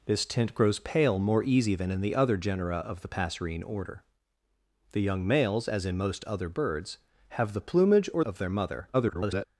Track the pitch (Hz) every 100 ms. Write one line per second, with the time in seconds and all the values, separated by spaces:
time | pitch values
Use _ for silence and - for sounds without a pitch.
0 | - 107 - - 113 - 107 101 - 160
1 | 143 95 101 110 135 131 110 92 92 95
2 | 101 127 131 98 98 95 87 87 110 90
3 | 98 - 85 - 85 82 90 104 92 -
4 | _ _ _ _ _ _ _ _ _ 104
5 | 98 95 92 147 113 110 - 107 92 90
6 | 98 - - 101 87 87 139 76 92 -
7 | _ _ _ - 110 101 - 175 196 208
8 | 196 170 - 95 90 101 92 62 - 127
9 | 117 85 101 95 -